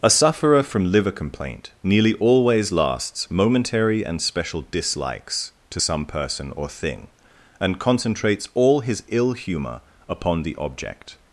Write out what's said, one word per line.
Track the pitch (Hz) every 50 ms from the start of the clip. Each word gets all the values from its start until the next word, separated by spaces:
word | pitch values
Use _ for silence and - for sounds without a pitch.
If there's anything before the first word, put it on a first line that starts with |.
| -
A | 110
sufferer | - - 151 156 156 - - 151 147 143 139
from | - - 107 92 90
liver | 92 107 98 101
complaint | - - 78 71 - - 78 67 58 - - - _ _ -
nearly | 92 101 107 110 110 110
always | - 104 117 127 131 123 120 117 110 104 98
lasts | 90 82 76 67 64 62 - - _ - - -
momentary | 82 90 98 113 127 127 120 - - 110 110 110 110 110 -
and | - 82 -
special | - - - 87 82 - - 80 69 -
dislikes | - 85 76 - - 73 67 65 58 50 _ - - - - - _ _ _ _
to | -
some | 92 - - 82 78 76
person | - - 78 71 67 - - 71 67 -
or | - 73 71
thing, | - - - 78 62 50 - - _ _ _ _ _ _ _ _ _ _
and | 98 92 90 -
concentrates | - 123 123 120 - 117 107 - - 107 104 - - - _
all | - 127 131 143 143
his | 117 123 107 95 - -
ill | 107 117 123 127
humor | 123 117 - - 87 76 69 60 58 62 _ _ _ _ _
upon | - 90 - - 90 85 82
the | 76 78 -
object. | - 73 71 64 - - 50 50 _ - - - _ _ _